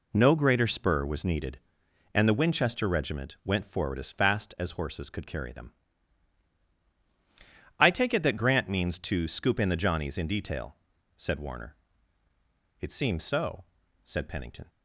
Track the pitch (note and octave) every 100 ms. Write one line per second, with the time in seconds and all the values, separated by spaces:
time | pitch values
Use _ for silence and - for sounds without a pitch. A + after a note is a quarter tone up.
0 | _ G#2 B2+ D#3+ C#3+ B2 A2+ - F#2 D2+
1 | C#2+ D2 F2 D#2+ C2+ - _ _ _ _
2 | _ G#2 G#2+ G#2+ E3 E3 A#2+ - G#2 E2+
3 | C#2+ D2+ C#2 - - G2+ - G2 D2 C2
4 | - - G2 G#2 - - F2+ - D2+ -
5 | C#2+ - - D#2+ B1 B1 B1 _ _ _
6 | _ _ _ _ _ _ _ _ _ _
7 | _ _ _ - - - - _ D#3+ F3+
8 | B3+ A3 D3+ G#2+ A#2+ C3 - G2 F2 E2
9 | - F2+ D#2+ - C3 - G2 F2 G2 E2
10 | C#2+ F#2 D#2+ G#2 - C2+ A#1 _ _ _
11 | _ - - D2 C#2+ B1 A#1 _ _ _
12 | _ _ _ _ _ _ _ _ - -
13 | C#3 F#2 - C#3+ C#3 - - _ _ _
14 | - E2+ - D#2 B1+ - - _